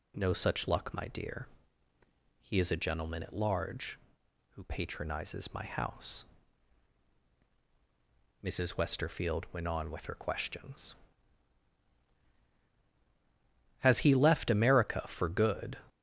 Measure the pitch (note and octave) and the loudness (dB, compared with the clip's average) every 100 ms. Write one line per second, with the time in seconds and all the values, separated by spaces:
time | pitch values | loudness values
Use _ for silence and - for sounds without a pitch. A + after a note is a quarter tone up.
0 | _ - F#2 F2+ F#2 - - F2 - - | _ -2 0 2 2 0 0 0 0 -6
1 | - - - - - - _ _ _ _ | -6 -6 -6 -8 -10 -16 _ _ _ _
2 | _ _ _ _ - G2 F2 E2+ - D#2+ | _ _ _ _ 0 2 2 0 -2 -2
3 | D#2+ E2 F2 F#2+ G#2+ F#2 F2+ B2 - - | -4 -6 -6 -2 0 0 -2 -6 -10 -12
4 | - _ _ _ _ - - - D#2+ - | -20 _ _ _ _ -18 -8 -4 -4 -6
5 | D#2+ D2+ E2 G2 - - - - A1+ - | -6 -4 -6 -6 -6 -8 -8 -6 -6 -6
6 | - - - - _ _ _ _ _ _ | -10 -10 -12 -20 _ _ _ _ _ _
7 | _ _ _ _ _ _ _ _ _ _ | _ _ _ _ _ _ _ _ _ _
8 | _ _ _ _ G2 - F2 - E2 - | _ _ _ _ -4 0 0 0 0 0
9 | - - F2 D#2+ - F2 E2 E2 D#2 D#2 | -4 -2 -2 -2 -4 -6 -2 -2 -4 -8
10 | - - - - - - - C#3 - - | -10 -8 -4 -4 -4 -6 -12 -6 -6 -8
11 | - _ _ _ _ _ _ _ _ _ | -20 _ _ _ _ _ _ _ _ _
12 | _ _ _ _ _ _ _ _ _ _ | _ _ _ _ _ _ _ _ _ _
13 | _ _ _ _ _ _ _ _ C3 A#2+ | _ _ _ _ _ _ _ _ 6 8
14 | D3+ C3+ D3 - - G#2 A#2 C3+ G#2+ - | 6 8 6 4 2 4 6 6 4 -2
15 | - - E2+ G2+ A2 - G#2+ B2 - _ | -6 -4 -2 2 2 2 -6 -8 -14 _